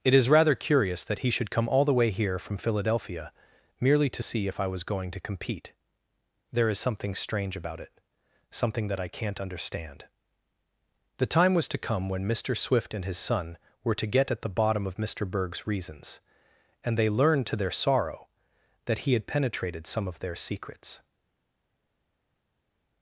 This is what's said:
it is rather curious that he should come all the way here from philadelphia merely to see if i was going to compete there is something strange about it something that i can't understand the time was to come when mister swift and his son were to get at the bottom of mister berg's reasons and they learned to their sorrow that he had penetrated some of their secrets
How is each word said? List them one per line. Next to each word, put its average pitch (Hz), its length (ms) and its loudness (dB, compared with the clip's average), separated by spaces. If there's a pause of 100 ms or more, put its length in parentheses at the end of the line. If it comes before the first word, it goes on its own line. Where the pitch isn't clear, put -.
it 131 120 6
is 123 140 6
rather 151 260 8
curious 104 480 2
that - 160 -2
he 127 100 0
should 113 220 -2
come 117 180 2
all 135 160 4
the 143 80 2
way 120 160 4
here 95 300 0
from - 180 -6
philadelphia 104 760 -2 (480)
merely 143 300 4
to - 140 -2
see 104 260 0
if 95 100 -4
i 98 100 -2
was 95 180 -2
going 95 260 -4
to 92 80 -8
compete - 540 -8 (800)
there 113 160 2
is 104 100 2
something 104 360 -2
strange 98 420 -2
about 82 240 -8
it - 100 -14 (580)
something 110 380 -2
that 98 140 -2
i 90 80 -4
can't 104 320 -6
understand 85 640 -8 (1120)
the 123 100 2
time 180 260 4
was 170 140 4
to - 100 -2
come 95 300 -2
when 95 180 -2
mister 117 300 0
swift - 400 0
and 98 80 -4
his 92 140 -2
son 85 400 -2 (260)
were 113 120 0
to - 120 -2
get 127 240 2
at 117 100 -2
the 101 140 -6
bottom 107 320 2
of 92 100 -6
mister 107 280 -2
berg's 92 420 -4
reasons 87 540 -4 (640)
and 117 120 0
they 110 120 4
learned 131 380 2
to 117 100 -2
their 95 140 0
sorrow 95 580 0 (560)
that 113 140 0
he 131 160 2
had 110 120 -2
penetrated 113 580 -4
some 101 220 0
of 90 140 -8
their 87 160 -4
secrets - 640 -4 (2000)